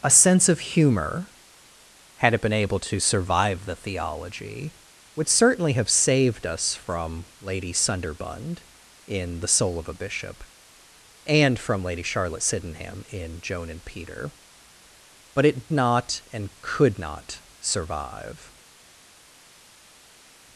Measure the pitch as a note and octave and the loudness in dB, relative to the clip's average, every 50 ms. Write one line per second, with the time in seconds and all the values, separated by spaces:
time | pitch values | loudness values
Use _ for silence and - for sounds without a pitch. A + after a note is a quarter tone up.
0 | - C#3+ - - - F#3 F#3 F#3 - - E3+ - - - - E3+ D#3 C#3+ A#2 F#2 | 6 8 8 8 10 8 8 8 6 6 4 2 0 0 4 6 6 6 6 4
1 | D2+ D2+ - E3+ F#3+ - - - - - - - - - - - - - - - | 0 -2 -4 -6 -8 -10 -16 -20 -20 -20 -20 -20 -20 -20 -20 -20 -20 -20 -20 -20
2 | - - - - - A#2 A2+ G#2+ - G#2+ G#2+ G#2+ G#2 F#2+ G2+ F#2 - - A2 F#2+ | -20 -20 -4 2 2 4 4 4 2 0 2 2 0 0 -2 -4 -2 -4 -4 -2
3 | - - - G2+ F2+ F2+ F2 F2 G2 G#2 F#2+ E2+ F#2+ F#2+ E2+ - - G#2 F#2+ F2 | 0 2 0 0 0 2 2 2 2 2 0 -4 -6 -10 -10 -8 -8 -8 -6 -6
4 | D#2+ D#2+ D2+ D#2 E2+ F#2 A2 - G#2 G#2+ G#2 A#2 D3 D#3+ - - - - - - | -6 -6 -8 -8 -10 -10 -12 -12 -12 -12 -10 -10 -10 -12 -12 -16 -20 -20 -20 -20
5 | - - - D3+ D#3 - - - A3+ A#3+ B3+ - E3+ D3+ B2 B2+ G#2+ - - - | -20 -12 -6 -4 0 0 4 6 6 4 4 2 0 0 2 0 0 2 2 2
6 | - - C3 C3+ C3 B2+ A2 - - E2+ D#2+ - - - - - - - F2 E2+ | 4 4 4 4 4 2 0 -2 -6 -8 -6 -4 -4 -4 -4 -6 -6 -6 -6 -4
7 | E2 E2 D#2+ E2+ E2+ - - - G2+ F#2+ F#2+ F#2+ F#2 F2+ E2+ - - - G#2 F2+ | -4 -6 -8 -10 -12 -14 -20 -14 -8 -6 -6 -6 -6 -4 -2 -2 0 0 -2 -4
8 | E2 D#2+ D#2+ - F#2 E2+ - F2+ A2+ D#3+ E3+ - - - - - - - - - | -6 -8 -8 -10 -10 -10 -10 -10 -10 -10 -10 -10 -12 -20 -20 -20 -20 -20 -20 -20
9 | - - G2+ F#2+ F2+ E2+ F2 E2+ - - - - A2+ F#2 E2+ E2+ D#2 - D#2+ - | -10 -6 -6 -6 -4 -6 -6 -6 -2 0 0 2 2 0 -2 -4 -8 -8 -10 -10
10 | F#2+ G2 - - - F#2 F2+ - - - - - - - - - - - - - | -10 -8 -8 -10 -10 -12 -14 -16 -20 -20 -20 -20 -20 -20 -20 -20 -20 -20 -20 -20
11 | - - - - - - D3+ D3+ D3 C3+ B2 - - - A2+ G2 F2+ F2+ F2 F2 | -20 -20 -20 -14 -2 2 4 6 6 4 4 0 0 -2 -2 -2 -2 -4 -4 -4
12 | F2 - - - F#2 F2 D#2+ - - - - F#2+ F2+ F2 D#2 - - F2+ F#2 G2 | -6 -4 -2 -2 -2 -2 -4 -4 -2 -2 -2 -4 -6 -8 -12 -12 -12 -12 -12 -14
13 | - - - F#2+ E2 E2 E2 F2 - - F#2+ F2 E2+ D#2+ D#2+ E2+ - - - - | -14 -12 -10 -10 -10 -10 -12 -12 -8 -8 -8 -6 -8 -10 -12 -14 -14 -14 -14 -12
14 | E2 - - - B1+ D3 - - - - - - - - - - - - - - | -14 -12 -10 -10 -10 -10 -12 -16 -20 -20 -20 -20 -20 -20 -20 -20 -20 -20 -20 -20
15 | - - - - - - - C#3 C3+ D3+ - C3 - - D#3+ C#3+ B2+ A#2+ A#2+ B2 | -20 -20 -20 -20 -20 -4 0 4 4 4 4 2 -4 -2 0 2 4 4 2 2
16 | - - - - - - - A2 G2+ G2 - - - - - - D3+ B2 G2 F#2+ | 0 -2 -10 -10 -10 -12 -10 -8 -8 -8 -10 -12 -8 -8 2 4 4 4 4 0
17 | E2+ D2+ D2+ D#2 - - - - - - - - - - - G2+ E2 E2+ E2 D2 | -8 -10 -10 -12 -14 -16 -16 -16 -18 -20 -20 -10 -6 -4 -4 -4 -4 -4 -6 -8
18 | C#2+ B1+ - G#1 - A1 - - - - - - - - - - - - - - | -8 -10 -12 -14 -14 -14 -14 -16 -20 -20 -20 -20 -20 -20 -20 -20 -20 -20 -20 -20
19 | - - - - - - - - - - - - - - - - - - - - | -20 -20 -20 -20 -20 -20 -20 -20 -20 -20 -20 -20 -20 -20 -20 -20 -20 -20 -20 -20
20 | - - - - - - - - - - - | -20 -20 -20 -20 -20 -20 -20 -20 -20 -20 -20